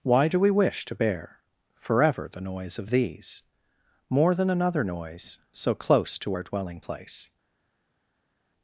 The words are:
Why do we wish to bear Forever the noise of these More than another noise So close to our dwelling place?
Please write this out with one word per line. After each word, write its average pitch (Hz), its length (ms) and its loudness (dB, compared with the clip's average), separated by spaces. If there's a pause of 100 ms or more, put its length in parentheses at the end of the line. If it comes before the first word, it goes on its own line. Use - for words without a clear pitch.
Why 127 240 4
do 175 120 0
we 196 100 4
wish 196 360 2
to - 100 -8
bear 98 460 -2 (340)
Forever 120 520 2
the 92 140 -12
noise 92 380 -4
of 104 120 -6
these 117 520 -2 (680)
More 156 260 4
than 185 140 0
another 175 340 0
noise 87 580 -6 (120)
So - 220 0
close - 460 2
to 101 120 -4
our 92 140 -4
dwelling 90 360 -6
place? - 520 -8 (1300)